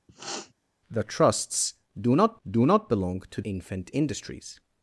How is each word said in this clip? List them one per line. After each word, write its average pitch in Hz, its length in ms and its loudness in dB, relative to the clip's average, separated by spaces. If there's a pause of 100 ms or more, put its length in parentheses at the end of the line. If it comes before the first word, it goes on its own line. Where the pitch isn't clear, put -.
(880)
The 110 140 -2
trusts - 720 0 (220)
do 120 160 2
not 208 340 4
do 113 160 2
not 208 260 4
belong 92 420 -2
to - 140 -8
infant 95 460 -8
industries. - 720 -6 (220)